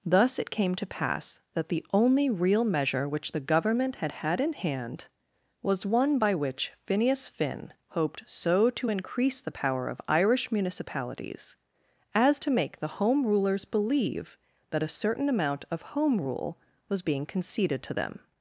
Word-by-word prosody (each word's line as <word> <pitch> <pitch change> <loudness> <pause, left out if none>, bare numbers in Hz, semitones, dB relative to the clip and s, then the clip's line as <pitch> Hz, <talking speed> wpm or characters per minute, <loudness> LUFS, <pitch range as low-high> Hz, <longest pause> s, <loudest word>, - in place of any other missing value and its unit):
Thus 205 +9 +5
it - - -3
came 185 -4 0
to 195 - -3
pass - - -3
that 165 -1 -3
the 165 -2 -2
only 260 +7 +5
real 200 +1 +3
measure 140 - +1
which 150 +1 -3
the 155 - -1
Government 220 - +1
had 155 -2 -3
had 160 - -1
in 315 +4 +1
hand 135 - -5 0.5
was 195 0 0
one 255 +7 +3
by 215 -4 +3
which 140 -6 -2 0.2
Phineas 250 +7 +2
Finn - - -5 0.2
hoped 160 -3 -2
so 185 +7 +3
to 240 -1 -2
increase 245 +6 -1
the - - -7
power 130 -2 -2
of - - -7
Irish 230 +10 +3
municipalities 190 -4 -4 0.6
as 270 +7 +6
to 295 - -1
make 240 - 0
the 155 +4 -6
Home 250 +7 +3
Rulers 195 -2 +2
believe 220 +7 -1 0.3
that 155 0 0
a 155 - -2
certain 225 - 0
amount 150 - 0
of 165 -1 -3
Home 290 -8 +1
Rule 135 +5 -5 0.3
was 200 -2 -1
being 145 -5 -1
conceded 180 -3 -1
to - - -5
them. - - -4
195 Hz, 165 wpm, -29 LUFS, 160-245 Hz, 0.6 s, as